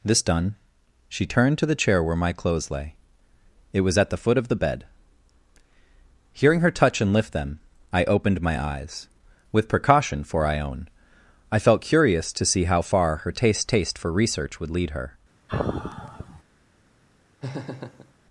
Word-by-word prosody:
This 110 +2 +4
done, 90 +4 -1 0.5
she - - -4
turned 135 +5 +3
to 160 - +1
the 155 - +1
chair 100 - +3
where 80 0 -1
my 85 +1 -1
clothes 85 -4 -3
lay; 75 +1 -8 0.8
it 95 - +1
was 95 +2 +2
at 100 - +3
the 90 - -4
foot 115 +5 +1
of 130 -3 0
the - - 0
bed. - - -3 1.5
Hearing 155 +5 +4
her 175 0 +4
touch 135 -7 +3
and 100 -2 +2
lift 110 +1 +1
them, 75 -1 -6 0.3
I - - +3
opened 100 -3 +1
my 80 -2 -1
eyes 70 -2 -8 0.4
with 110 +1 +1
precaution, 130 - +3
for 75 0 -1
I 75 0 -1
own 70 -4 -9 0.6
I - - +2
felt - - +4
curious - - +3
to - - -3
see 90 - +3
how 85 -1 +2
far 80 -2 +1
her 85 +2 -6
taste 110 +3 +1
taste - - 0
for 85 - -4
research 100 -6 -1
would 80 - -9
lead 90 +1 -3
her. - - -10
90 Hz, 160 wpm, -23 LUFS, 80-110 Hz, 1.5 s, This